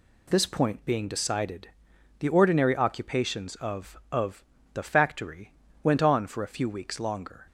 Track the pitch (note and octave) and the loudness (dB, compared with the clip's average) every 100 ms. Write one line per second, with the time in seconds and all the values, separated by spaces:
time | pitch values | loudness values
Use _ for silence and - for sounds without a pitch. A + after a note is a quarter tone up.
0 | _ _ - F#3 - - A#2+ G2 - A#2 | _ _ 0 0 2 0 0 0 -4 -4
1 | G#2 G2 - G#2+ G2+ F2 - _ _ _ | -2 -6 -2 -2 -4 -8 -16 _ _ _
2 | _ _ D3 E3 F#3+ D#3+ C3 C3 A#2+ - | _ _ 2 6 6 6 4 4 0 -2
3 | - C3 B2 A2 F#2 - A2+ G2 F#2+ - | -4 -2 -2 -6 -10 -8 -8 -8 -12 -20
4 | - C3 G2+ - _ _ _ - - D3+ | -6 -4 -4 -8 _ _ _ -10 2 4
5 | D3+ - F#2 D#2+ G#2 _ _ _ D#3 D3 | 4 0 -12 -14 -20 _ _ _ 0 4
6 | D#3 C3 G2+ - G2+ - B2 G2+ - - | 4 2 -2 -8 -8 -4 -6 -6 -10 -6
7 | A2+ G#2 - - - | -6 -6 -10 -16 -20